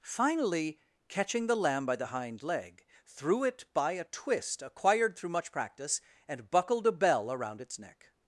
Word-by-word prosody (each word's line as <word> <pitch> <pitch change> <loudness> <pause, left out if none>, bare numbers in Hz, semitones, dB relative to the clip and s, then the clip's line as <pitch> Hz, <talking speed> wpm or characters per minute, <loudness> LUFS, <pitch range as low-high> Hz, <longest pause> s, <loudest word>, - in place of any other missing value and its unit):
Finally, 170 - 0 0.3
catching 200 +5 -1
the 240 - +4
lamb 140 -10 +1
by 130 -1 +1
the - - -5
hind 120 -3 -6
leg 90 - -5 0.2
threw 250 - 0
it 255 -1 -1
by - - +2
a - - -6
twist 485 0 -3
acquired 215 +1 +3
through 175 - -7
much 170 0 -2
practice 140 +1 -2 0.3
and 125 -8 -9
buckled 225 +6 +3
a 225 - +7
bell 185 -8 +3
around 125 -3 -6
its 125 - -9
neck. - - -20
175 Hz, 175 wpm, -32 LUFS, -, 0.3 s, a